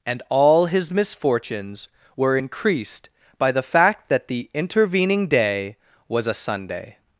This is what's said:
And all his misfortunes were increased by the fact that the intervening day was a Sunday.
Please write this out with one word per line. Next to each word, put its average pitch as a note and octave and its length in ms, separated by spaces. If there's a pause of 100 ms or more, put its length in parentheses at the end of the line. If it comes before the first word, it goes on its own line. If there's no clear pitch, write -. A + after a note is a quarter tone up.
And B2 240
all D3 360
his E3+ 260
misfortunes A#2 960 (280)
were C3 220
increased C3 720 (280)
by C3 140
the B2+ 100
fact F3 480
that C3 180
the A#2+ 260
intervening F#3+ 720
day G#2 480 (320)
was A#2 200
a A2 60
Sunday. G2 640 (220)